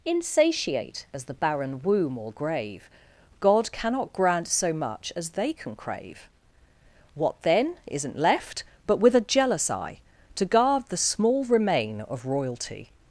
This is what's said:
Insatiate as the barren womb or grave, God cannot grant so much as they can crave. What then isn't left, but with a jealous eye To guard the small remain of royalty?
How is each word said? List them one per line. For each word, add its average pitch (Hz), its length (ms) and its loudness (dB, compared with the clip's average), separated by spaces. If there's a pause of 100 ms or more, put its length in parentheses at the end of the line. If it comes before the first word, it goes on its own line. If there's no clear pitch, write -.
Insatiate 320 1080 0
as 135 120 -10
the 139 80 -10
barren 139 500 -2
womb 170 340 0
or 110 140 -10
grave, 120 580 -6 (500)
God 214 320 4
cannot 240 420 -4
grant 175 340 2
so - 260 0
much 143 420 -6
as 165 160 -8
they 247 220 -4
can 214 220 -12
crave. - 540 -12 (880)
What 147 260 0
then 233 340 2 (120)
isn't 143 300 -6
left, 180 460 0 (240)
but 208 120 4
with 233 160 8
a 247 60 6
jealous 254 480 0
eye 92 280 -4 (380)
To 196 100 0
guard 247 440 4
the 180 80 -4
small 254 480 2
remain 160 640 2
of 120 160 -8
royalty? 127 640 -6 (200)